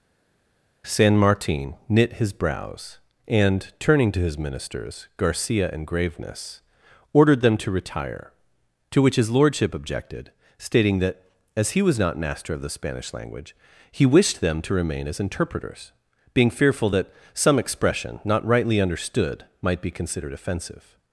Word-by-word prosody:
San 105 -1 +5
Martin 100 -10 +2 0.2
knit 115 +2 +4
his 110 -5 -2
brows - - -6 0.3
and, 95 -3 +2
turning 135 -9 +4
to 95 - -4
his 85 -4 -2
ministers, 70 -4 -9
Garcia - - 0
and 75 0 -9
Graveness, 85 +1 -6 0.5
ordered 145 -3 +7
them 115 -3 +5
to 105 - -5
retire; 90 -1 -7 0.6
to 140 - +4
which 135 -1 +4
his 115 -3 +1
lordship 135 -5 +3
objected, 70 -3 -9 0.3
stating 105 -5 +2
that, 95 0 -3 0.3
'as 110 0 +1
he 195 - +2
was 175 - +3
not 85 -6 -1
master 75 -4 -6
of 70 - -8
the 70 - -8
Spanish 60 -1 -8
language, - - -13 0.4
he 140 - +4
wished 160 +10 +5
them 80 0 -1
to 95 +2 -3
remain 75 -6 -3
as 75 - -8
interpreters, 100 -2 -5 0.4
being 120 -2 +5
fearful 135 -7 +2
that 95 -2 -1 0.2
some - - +4
expression, - - -2
not 105 +1 +1
rightly 115 -2 +3
understood, 85 -4 -3 0.2
might 90 -1 -1
be 90 - -6
considered - - -7
offensive.' 90 -3 -9
100 Hz, 150 wpm, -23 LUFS, 85-115 Hz, 0.6 s, ordered